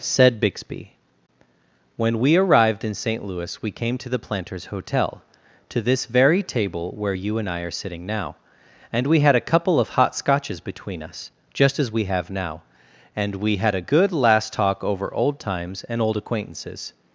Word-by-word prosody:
Said 125 -4 +5
Bixby: 105 -2 -4 1.0
"When 115 0 0
we 135 +8 +5
arrived 115 - +5
in 110 -2 -3
Saint 110 +1 -3
Louis 90 -3 -7
we 110 - -3
came 120 +4 -3
to 125 - -10
the 125 - 0
Planters' 95 -5 -7
Hotel; - - -2 0.5
to - - -1
this 125 +4 +1
very 135 - +5
table 95 - -3
where 105 -2 -2
you 100 +3 -3
and 105 -4 -3
I 85 0 -4
are 85 - -6
sitting 90 -2 -7
now, 105 -1 -4 0.5
and 125 +4 0
we 160 -1 +5
had 145 -2 +7
a 125 - +1
couple 165 0 +3
of - - 0
hot 130 -1 +3
Scotches 140 -10 0
between - - -9
us, - - -11 0.2
just 140 +1 +3
as 135 -5 +1
we 110 0 -1
have 95 -2 -3
now, 90 -4 -5 0.5
and 100 -1 -2
we 105 +2 0
had 105 +1 +1
a 95 - -2
good 165 - +3
last 110 -8 +4
talk 100 -2 0
over 100 -1 -3
old 145 +1 0
times 95 -1 -5
and 115 -1 -3
old 110 -1 +1
acquaintances. 105 -6 -6
110 Hz, 185 wpm, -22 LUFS, 95-130 Hz, 1.0 s, had